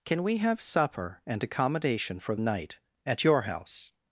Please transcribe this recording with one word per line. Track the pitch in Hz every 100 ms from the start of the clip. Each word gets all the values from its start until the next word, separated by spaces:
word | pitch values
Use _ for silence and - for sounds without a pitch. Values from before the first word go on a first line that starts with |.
Can | - 165
we | 185 226
have | 226 226
supper | - 170 147 - 87 95
and | - 107
accommodation | - - 131 160 147 113 - 92
for | - 107
night | 113 101 78 - _ _
at | - 127
your | 156 143
house | 104 85 - - - _ _